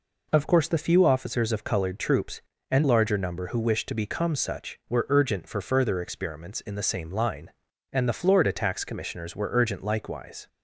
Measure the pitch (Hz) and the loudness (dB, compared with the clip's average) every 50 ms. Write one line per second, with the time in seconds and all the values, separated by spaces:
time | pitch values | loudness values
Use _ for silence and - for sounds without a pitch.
0 | _ _ _ _ _ _ - 151 - - 180 170 147 - - 151 - - 170 180 | _ _ _ _ _ _ 2 2 4 4 4 4 4 2 -2 -2 2 4 4 6
1 | 185 160 165 160 - - - 123 117 110 113 104 _ - 120 101 95 92 92 - | 6 6 4 2 0 -4 -2 0 0 0 -2 -4 _ 0 0 0 0 0 -2 -4
2 | - - 110 104 95 - - - _ _ _ _ _ _ 131 139 156 139 120 113 | 0 2 2 2 2 -2 -10 -14 _ _ _ _ _ _ 0 2 4 4 4 4
3 | 110 107 107 98 95 90 87 87 92 92 - 117 113 117 110 - - - 113 110 | 4 2 0 -2 -2 -4 -4 -4 -6 -4 -2 -2 0 0 0 0 -2 -4 -4 -4
4 | 104 - - - 170 170 160 - - - 73 69 - - - _ _ _ 117 120 | -4 -4 -2 -2 0 0 0 -2 -2 -4 -4 -6 -8 -12 -16 _ _ _ -2 -2
5 | - - 139 143 143 127 107 90 - - - 104 - - 131 131 131 113 95 90 | 0 4 4 4 4 2 0 -4 -4 -6 -6 -6 -2 0 0 2 2 2 0 -2
6 | 87 - - _ 95 85 78 76 82 90 104 - - - 101 101 101 - - 92 | -4 -6 -6 _ -6 -6 -6 -8 -12 -10 -10 -10 -8 -6 -6 -4 -4 -4 -4 -4
7 | 80 80 90 104 117 113 80 71 78 - _ _ _ _ _ _ _ _ - 135 | -6 -4 -2 -2 -2 -2 -4 -6 -12 -18 _ _ _ _ _ _ _ _ -2 0
8 | 127 123 113 - - 185 196 196 147 101 - - 113 95 90 - - - 90 87 | 0 0 0 2 2 4 4 6 4 2 0 0 -2 -2 -2 -4 -8 -8 -8 -8
9 | 82 - - 90 85 85 - 104 104 92 101 120 120 104 104 - - 107 107 110 | -8 -8 -8 -8 -10 -8 -6 -4 -4 0 2 2 2 2 0 -6 -4 -4 -4 -4
10 | - - 80 69 - - - - - _ _ _ | -4 -6 -10 -10 -10 -14 -16 -16 -18 _ _ _